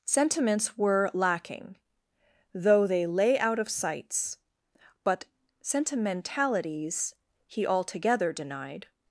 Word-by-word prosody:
Sentiments 275 -8 +2
were 195 -1 +3
lacking, 190 +5 -2 0.8
though 205 +2 +5
they 180 -3 +1
lay 200 +10 +3
out 225 0 +1
of 220 0 -2
sights, - - -2 0.7
but - - 0 0.4
sentimentalities 200 - -1 0.3
he 210 -3 -3
altogether 185 0 0
denied. 140 -2 -10
200 Hz, 90 wpm, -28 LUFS, 175-230 Hz, 0.8 s, though